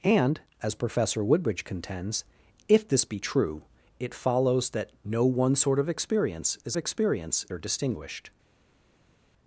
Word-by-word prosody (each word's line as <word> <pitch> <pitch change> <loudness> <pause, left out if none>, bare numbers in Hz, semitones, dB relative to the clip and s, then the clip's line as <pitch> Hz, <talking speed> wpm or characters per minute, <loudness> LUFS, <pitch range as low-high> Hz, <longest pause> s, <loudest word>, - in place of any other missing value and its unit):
And, 185 - +4 0.2
as 110 0 -2
Professor 115 -2 0
Woodbridge 110 - +2
contends, 95 +3 -5 0.4
if 215 +1 +6
this 135 -2 +4
be 105 - -7
true, 75 -4 -1 0.4
it 125 0 -6
follows 130 0 +2
that 105 -3 -4 0.2
'no 115 +4 +1
one 130 +1 +3
sort 140 0 +4
of 140 +3 +1
experience 165 - 0
is 170 - -3
experience 165 - 0
or - - -7
distinguished. - - -4
125 Hz, 135 wpm, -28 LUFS, 105-140 Hz, 0.4 s, if